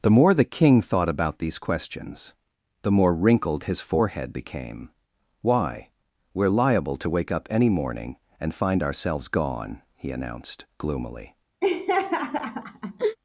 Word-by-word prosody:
The 110 Hz, -, +6 dB
more 135 Hz, -, +9 dB
the -, -, +5 dB
King 140 Hz, -8 st, +6 dB
thought 90 Hz, -4 st, 0 dB
about 85 Hz, -2 st, -1 dB
these 80 Hz, -1 st, -5 dB
questions, -, -, -6 dB, 0.5 s
the 100 Hz, -, 0 dB
more 95 Hz, -3 st, +5 dB
wrinkled 85 Hz, -4 st, +2 dB
his -, -, -2 dB
forehead -, -, -1 dB
became. 65 Hz, -2 st, -10 dB, 0.5 s
"Why! 115 Hz, -, 0 dB, 0.4 s
We're 95 Hz, +1 st, +2 dB
liable 110 Hz, -, +2 dB
to 85 Hz, -, -4 dB
wake 85 Hz, +1 st, -2 dB
up 80 Hz, -, -3 dB
any 115 Hz, +2 st, +4 dB
morning 65 Hz, -, -3 dB, 0.2 s
and 80 Hz, -, -3 dB
find 95 Hz, +2 st, 0 dB
ourselves 70 Hz, -2 st, -3 dB
gone," -, -, -4 dB
he -, -, -9 dB
announced 65 Hz, -2 st, -9 dB
gloomily. -, -, -7 dB
85 Hz, 130 wpm, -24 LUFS, 70-110 Hz, 0.5 s, more